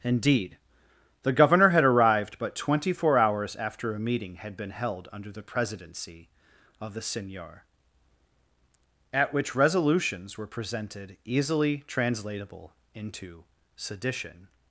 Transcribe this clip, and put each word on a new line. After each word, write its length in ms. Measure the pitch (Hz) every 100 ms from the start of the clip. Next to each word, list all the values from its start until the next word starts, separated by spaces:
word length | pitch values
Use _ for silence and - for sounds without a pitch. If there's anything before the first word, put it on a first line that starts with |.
Indeed, 540 | 120 120 123 131 90 - _ _ _ _ _ _
the 100 | 135
Governor 360 | 127 147 175 190
had 140 | 170
arrived 560 | 139 123 113 107 104 -
but 160 | 110
twenty 380 | - - 147 185
four 240 | 175 160 131
hours 380 | 110 104 101
after 380 | - 110 - 117
a 60 | 107
meeting 380 | 113 120 95 90
had 200 | 104 95
been 140 | 98
held 360 | 101 117 92 90
under 180 | 101 104
the 120 | 104
presidency 880 | - 127 113 101 85 - - 85 82 _ _ _ _ _
of 140 | 107
the 80 | 104
Seigneur, 640 | - 117 98 95 82 - _ _ _ _ _ _ _ _ _ _ _ _ _ _ _
at 200 | 135 139
which 220 | 143 139
resolutions 800 | 131 147 180 151 175 - 92 98 -
were 100 | 104
presented 680 | - 104 113 104 101 95 95
easily 580 | - 127 139 156 151 143 -
translatable 880 | - 120 113 104 104 98 87 82 _ _
into 500 | 110 104 - 92 85 - _ _
sedition. 720 | - - 101 123 123 82 85 95 _ _